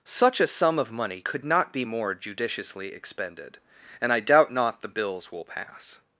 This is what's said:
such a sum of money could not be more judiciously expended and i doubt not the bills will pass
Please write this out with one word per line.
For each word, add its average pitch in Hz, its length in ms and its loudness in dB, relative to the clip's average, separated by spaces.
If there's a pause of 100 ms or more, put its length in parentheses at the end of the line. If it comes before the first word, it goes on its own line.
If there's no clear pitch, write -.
such - 360 2
a 165 80 4
sum 160 320 2
of 113 120 -2
money 104 300 -4
could 135 260 -6
not 160 300 2
be 127 120 -2
more 113 300 -2
judiciously 98 800 -8
expended 87 640 -10 (440)
and 123 100 0
i 117 80 4
doubt 147 320 6
not 120 300 0
the 107 60 -10
bills 98 440 -4
will 85 140 -8
pass - 540 -14 (200)